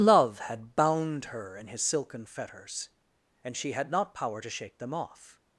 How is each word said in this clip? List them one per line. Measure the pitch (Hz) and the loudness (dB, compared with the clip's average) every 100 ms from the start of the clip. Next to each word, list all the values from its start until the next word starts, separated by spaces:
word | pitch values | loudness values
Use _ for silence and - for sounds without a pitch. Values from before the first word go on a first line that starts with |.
Love | 214 196 123 101 | 10 8 8 0
had | - 113 113 | -8 -8 -2
bound | - 156 160 160 151 | 4 4 4 0 -4
her | - 117 95 | -6 -10 -10
in | 95 107 | -12 -12
his | 117 | -4
silken | - 156 131 120 | 0 0 -2 -12
fetters, | 110 - 110 - 98 - - _ _ _ _ _ | -12 -10 -10 -12 -12 -10 -10 _ _ _ _ _
and | 127 | -10
she | - - | -6 -4
had | - 135 | -4 -2
not | 175 202 | -2 -2
power | - 127 107 | -4 -6 -6
to | 113 | -8
shake | - 104 _ | -10 -12 _
them | 123 | -8
off. | 160 120 - - - _ | -6 -8 -12 -20 -20 _